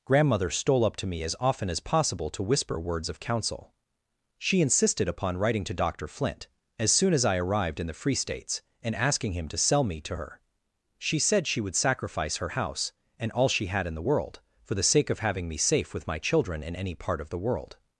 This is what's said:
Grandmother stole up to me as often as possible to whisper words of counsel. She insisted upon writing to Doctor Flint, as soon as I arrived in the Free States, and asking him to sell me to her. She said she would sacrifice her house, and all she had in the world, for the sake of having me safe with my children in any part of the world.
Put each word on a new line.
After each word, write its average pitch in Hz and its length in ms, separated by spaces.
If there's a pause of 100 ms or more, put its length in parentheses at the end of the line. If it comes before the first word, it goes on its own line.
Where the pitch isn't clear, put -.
Grandmother 127 460
stole 127 340
up 101 120
to - 100
me 87 160
as 80 180
often 123 300
as 85 100
possible 95 520
to - 100
whisper 101 380
words 82 280
of 82 120
counsel. - 560 (640)
She 190 220
insisted 139 460
upon 90 300
writing 107 280
to 92 100
Doctor 85 320
Flint, - 400 (320)
as 113 120
soon 190 220
as 131 100
I 101 120
arrived 90 440
in 87 60
the 80 80
Free 135 220
States, - 480 (180)
and 117 140
asking 117 380
him 85 160
to - 100
sell 143 240
me 82 180
to 80 160
her. - 240 (580)
She - 220
said - 280
she 123 140
would 95 140
sacrifice 101 640
her 85 120
house, 87 440 (260)
and 113 140
all 127 160
she - 180
had 92 220
in 80 80
the 82 120
world, 117 340 (220)
for - 120
the 95 80
sake - 260
of 110 120
having 95 280
me 78 80
safe - 380
with 87 120
my 80 120
children 92 440
in 85 140
any 92 180
part 78 280
of 73 80
the 90 80
world. 92 400 (220)